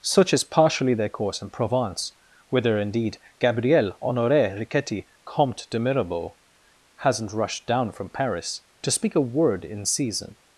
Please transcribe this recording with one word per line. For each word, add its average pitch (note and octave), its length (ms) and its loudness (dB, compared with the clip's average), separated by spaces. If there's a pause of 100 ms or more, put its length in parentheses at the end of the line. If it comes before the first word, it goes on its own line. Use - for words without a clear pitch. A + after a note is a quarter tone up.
Such - 320 4
is C#3+ 100 2
partially C#3+ 520 4
their G#2+ 140 0
course G2+ 320 -4
in G#2 100 -10
Provence; A2+ 600 -2 (360)
whither A2+ 300 2
indeed G#2 400 -2 (200)
Gabriel A#2+ 600 2
Honoré A#2+ 560 2
Riquetti A2+ 480 -4 (200)
Comte - 440 -2
de A#2 100 -2
Mirabeau F#2 580 -2 (600)
hasn't A2 360 0
rushed A2 340 -4
down A#2+ 240 0
from - 180 -12
Paris, G#2+ 520 -4 (220)
to D3 80 -2
speak - 240 -2
a D#3+ 60 4
word B2 440 0
in G2+ 200 -10
season. - 520 -4 (200)